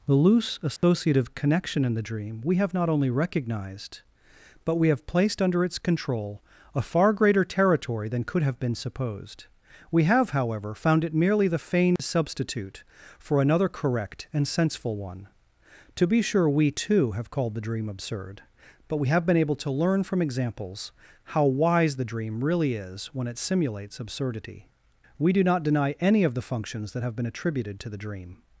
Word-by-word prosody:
The 140 - +5
loose 205 +11 +5
associative 150 -4 +2
connection 150 -1 +1
in 120 - 0
the 115 - -3
dream 110 0 -8
we 180 +5 +2
have 195 -1 +1
not 175 -2 +1
only 145 -5 +2
recognized, 115 - -4 0.6
but 165 0 0
we 160 -1 +5
have 145 -5 +1
placed 195 +3 +1
under 180 -1 +2
its 180 -1 -2
control 115 - -3 0.3
a 135 - 0
far 175 - +4
greater 205 -2 +5
territory 155 - +1
than 120 0 -2
could 180 +8 -2
have 135 -4 -1
been 125 -2 -2
supposed; 120 -3 -8 0.5
we 165 -1 +4
have, 240 +5 +4
however, 115 -6 -2
found 160 +7 +2
it 165 -1 -4
merely 195 +5 +4
the 170 -3 -1
feigned 180 +4 +2
substitute 135 - -3 0.4
for 140 -2 +1
another 165 +7 +3
correct 120 - -4
and 145 -2 +1
senseful 145 -9 -1
one. 95 -1 -11 0.7
To 180 - +4
be 230 +3 +3
sure 190 -5 +3
we, 145 0 +3
too, 170 - +2
have 110 +2 -7
called 130 -6 -3
the 115 - -6
dream 110 0 -5
absurd; 95 0 -9 0.5
but 155 - -2
we 140 -3 -1
have 170 +4 +2
been 180 -2 +5
able 155 -2 +2
to 145 +1 -5
learn 175 +8 +1
from 185 -1 -1
examples 115 - -5 0.3
how 150 -2 +1
wise 160 +2 +3
the 130 - -3
dream 115 +1 -6
really 155 -3 +1
is 100 -2 -9
when 130 -3 -4
it 120 -1 -9
simulates 120 - -2
absurdity. 120 -1 -7 0.5
We 165 +5 +4
do 195 0 +4
not 180 0 +3
deny 150 -2 +1
any 200 +3 +5
of 155 -7 +2
the 125 - -4
functions 110 -4 -7
that 125 - -5
have 125 -2 -4
been 120 0 -3
attributed 115 - -5
to 120 - -9
the 105 -2 -11
dream. 95 -4 -11
140 Hz, 185 wpm, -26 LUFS, 115-170 Hz, 0.7 s, The